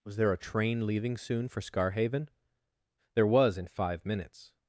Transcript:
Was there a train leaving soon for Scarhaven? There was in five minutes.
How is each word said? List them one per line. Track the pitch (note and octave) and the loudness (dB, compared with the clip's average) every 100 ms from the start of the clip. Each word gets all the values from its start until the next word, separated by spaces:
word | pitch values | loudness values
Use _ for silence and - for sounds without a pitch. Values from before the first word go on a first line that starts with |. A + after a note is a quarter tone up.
Was | G#2+ G#2 | -8 0
there | G#2+ | 2
a | F#2 | 2
train | - A2 A2 A#2 G#2+ | -2 -2 0 0 0
leaving | G#2+ A#2 | 0 -2
soon | A#2+ - A#2 A#2+ | -6 -4 -2 -2
for | - | -6
Scarhaven? | - - F#2 G2+ A2+ C#3 D3+ _ _ _ _ _ _ _ _ - | -4 -2 0 0 0 -2 -6 _ _ _ _ _ _ _ _ 2
There | G#2+ | 6
was | B2 B2 F#2 | 6 4 0
in | F2+ | -10
five | - F2+ E2+ G2 | -4 -4 -2 -4
minutes. | G#2+ E2+ - - _ | -4 -4 -16 -20 _